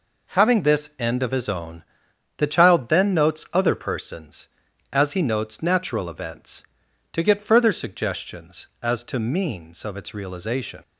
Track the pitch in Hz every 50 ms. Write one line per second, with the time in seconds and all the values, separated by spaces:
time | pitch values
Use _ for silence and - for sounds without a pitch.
0 | _ _ _ _ _ _ - 185 214 226 247 202 139 147 151 147 - - _ -
1 | 120 117 120 127 127 120 131 131 - - 95 87 82 82 82 82 - _ _ _
2 | _ _ _ _ _ _ _ - 151 147 - - 170 180 180 160 120 - 156 175
3 | 202 202 190 165 151 156 151 - - - - 185 185 165 117 - - 101 92 82
4 | - - 87 82 78 76 - - - _ _ _ _ _ _ _ _ _ - 139
5 | 147 143 - 196 165 120 110 107 110 - - - 151 170 185 175 - - - 107
6 | 92 85 82 - 90 82 80 - _ - - - - _ _ _ _ _ _ _
7 | _ _ - - 165 202 208 202 - - 220 240 226 226 185 - - 104 - -
8 | 113 101 92 - - - - 87 82 82 - - - _ _ _ - 120 123 117
9 | - - - 123 110 117 143 185 196 156 104 87 80 82 82 - - 110 92 101
10 | 98 - - 104 98 92 92 90 87 110 120 135 113 - - - - _ _